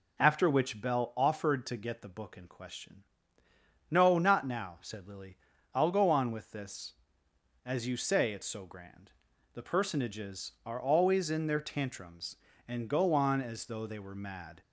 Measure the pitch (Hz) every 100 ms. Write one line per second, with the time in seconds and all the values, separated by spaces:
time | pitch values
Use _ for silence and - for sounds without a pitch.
0 | _ _ 143 - 175 135 127 107 123 123
1 | 120 - 139 151 160 139 120 117 113 117
2 | 101 92 101 - 87 - 92 - - 98
3 | _ _ _ _ _ _ _ _ _ 170
4 | 185 175 185 190 131 120 95 85 - 107
5 | 92 101 95 - _ _ _ 127 160 196
6 | 190 147 123 113 - 107 98 - - _
7 | _ _ _ _ _ _ 123 127 117 123
8 | - 196 120 98 - 107 92 92 87 -
9 | 98 _ _ _ _ - - 180 202 151
10 | 120 104 101 95 - _ 117 120 127 160
11 | 185 190 156 160 156 151 147 147 131 -
12 | 87 85 - - _ _ - 120 113 147
13 | 185 151 139 135 123 113 - 110 110 107
14 | 98 98 101 95 82 85 _